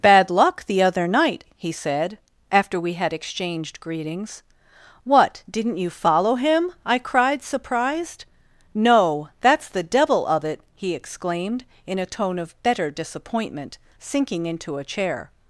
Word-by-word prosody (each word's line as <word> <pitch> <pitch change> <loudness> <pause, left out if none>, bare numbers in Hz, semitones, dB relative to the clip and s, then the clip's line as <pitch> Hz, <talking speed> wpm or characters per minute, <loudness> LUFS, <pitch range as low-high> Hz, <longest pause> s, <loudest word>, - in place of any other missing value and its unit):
"Bad 195 -3 +9
luck 355 - +4
the 195 -3 +1
other 185 -2 +3
night," 310 - +2
he 170 - -5
said, 160 +5 -3 0.3
after 200 -1 +3
we 175 0 -3
had 170 -2 -2
exchanged 160 -1 -6
greetings. 165 +5 -8 0.6
"What, 270 +1 +5
didn't 225 +1 -2
you 180 -1 -3
follow 185 +9 +3
him?" 320 +6 +2
I 240 +2 +3
cried, 260 +2 +2
surprised. 275 +5 -3 0.5
"No, 190 -10 +4
that's 280 +6 +5
the 185 - -3
devil 260 - +3
of 155 0 +1
it," 155 0 -5 0.2
he 185 -3 -4
exclaimed 185 +10 -5 0.2
in 190 0 -3
a 185 - -2
tone 185 -2 -3
of 170 -1 -8
better 240 -11 +1
disappointment, 190 +8 -7 0.2
sinking 260 -12 -3
into 165 -3 -6
a 140 - -7
chair. 185 +8 -4
190 Hz, 145 wpm, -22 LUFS, 170-245 Hz, 0.6 s, Bad